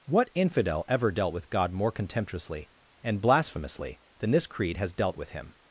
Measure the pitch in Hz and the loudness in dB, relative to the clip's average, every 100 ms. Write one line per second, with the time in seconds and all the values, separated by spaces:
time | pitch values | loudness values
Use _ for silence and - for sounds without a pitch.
0 | - 185 247 170 185 135 90 78 - 123 | 2 2 2 2 2 2 2 0 0 2
1 | 113 92 92 85 - 101 90 92 110 - | 2 2 0 -2 -2 0 0 2 -2 -2
2 | 98 117 104 90 - 76 - _ _ _ | -4 -2 -4 -6 -6 -6 -10 _ _ _
3 | 120 104 113 143 151 - 76 - 69 - | -4 0 4 4 4 -4 -4 -4 -6 -10
4 | _ _ 110 151 - - 90 85 95 90 | _ _ 2 2 0 -2 -2 0 -4 0
5 | 98 80 71 73 76 - _ | -2 -2 -10 -10 -12 -18 _